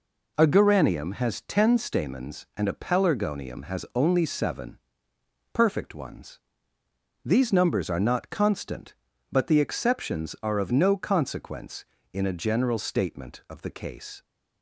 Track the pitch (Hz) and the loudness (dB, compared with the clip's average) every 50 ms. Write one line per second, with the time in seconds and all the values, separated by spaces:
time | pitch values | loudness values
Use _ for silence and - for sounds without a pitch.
0 | _ _ _ _ _ _ _ - 160 151 135 196 208 202 202 196 165 110 87 76 | _ _ _ _ _ _ _ 4 4 6 6 6 6 6 6 6 4 4 2 0
1 | 73 87 101 - 127 117 101 - _ - - 202 214 226 240 226 - - - 104 | -4 -6 -4 -2 -2 -2 -2 -4 _ -2 2 2 4 4 4 2 0 -2 -2 -2
2 | 76 67 65 65 64 71 73 - - _ _ - 104 98 82 _ - - 175 190 | -2 -2 -6 -8 -8 -10 -10 -12 -16 _ _ -2 -2 -2 -2 _ -4 -2 0 2
3 | 190 180 147 104 95 80 73 71 67 64 62 60 71 78 92 87 - - _ 123 | 2 2 0 0 -2 -4 -4 -6 -8 -8 -10 -10 -8 -6 -6 -6 -6 -4 _ 0
4 | 139 170 180 180 170 - - - 120 87 67 67 64 58 60 _ _ _ _ _ | 2 2 2 2 0 0 -2 -4 -4 -4 -4 -6 -10 -12 -14 _ _ _ _ _
5 | _ _ _ _ _ _ _ _ _ _ _ - 233 214 - - 71 _ - 76 | _ _ _ _ _ _ _ _ _ _ _ 2 2 2 2 -4 -6 _ -12 -12
6 | 67 60 55 53 - - - _ _ _ _ _ _ _ _ _ _ _ _ _ | -12 -12 -12 -16 -18 -20 -20 _ _ _ _ _ _ _ _ _ _ _ _ _
7 | _ _ _ _ _ 117 160 254 262 - 190 180 185 170 123 98 80 - 87 87 | _ _ _ _ _ 2 2 2 4 4 4 4 4 4 2 0 -2 0 0 0
8 | 98 113 123 120 - _ - - 208 214 202 - - - - 58 - - _ _ | 2 0 0 -2 -4 _ -2 0 0 0 0 -2 -4 -10 -10 -10 -10 -18 _ _
9 | _ _ _ _ _ _ - 135 127 - 160 151 143 - - - - 240 254 - | _ _ _ _ _ _ 0 0 2 4 2 2 2 0 -4 -2 0 0 0 0
10 | - - 98 80 80 80 - - - 107 107 104 98 90 120 135 175 196 202 190 | -2 -4 -4 -4 -4 -6 -8 -6 -4 -2 0 0 0 2 2 2 4 2 2 0
11 | - - 202 175 135 - - 82 - - 78 60 53 - - - - _ _ _ | 0 0 0 0 0 -2 -4 -10 -8 -8 -10 -10 -10 -12 -14 -16 -18 _ _ _
12 | _ _ - 98 95 98 90 85 - 110 110 120 127 123 117 107 - - - 117 | _ _ -4 -2 -2 -2 -2 -2 -2 0 0 2 0 0 -2 -2 -4 -2 0 0
13 | 98 82 _ - 65 62 - - _ - - 78 - 90 - - - 73 62 57 | 0 0 _ -10 -14 -12 -14 -18 _ -16 -16 -10 -10 -10 -10 -8 -10 -10 -10 -10
14 | - - - - _ _ _ _ _ _ _ _ | -16 -16 -16 -18 _ _ _ _ _ _ _ _